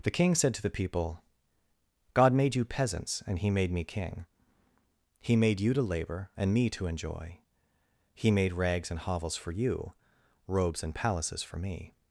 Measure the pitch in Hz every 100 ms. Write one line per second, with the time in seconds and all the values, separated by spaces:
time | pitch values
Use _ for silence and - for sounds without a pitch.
0 | - - 175 165 139 113 101 - 92 87
1 | 82 80 _ _ _ _ _ _ _ _
2 | _ - 127 131 139 123 117 - 127 82
3 | - - - 90 104 98 92 87 82 107
4 | 87 87 87 _ _ _ _ _ _ _
5 | _ _ - 117 110 98 104 135 110 82
6 | 80 87 98 - 98 110 120 - 90 82
7 | 80 80 82 87 _ _ _ _ _ _
8 | _ - 113 101 95 87 90 87 - 80
9 | - 87 82 - - 85 123 82 92 -
10 | _ _ _ _ - 95 87 80 80 -
11 | 117 87 - - - 85 90 87 85 _
12 | _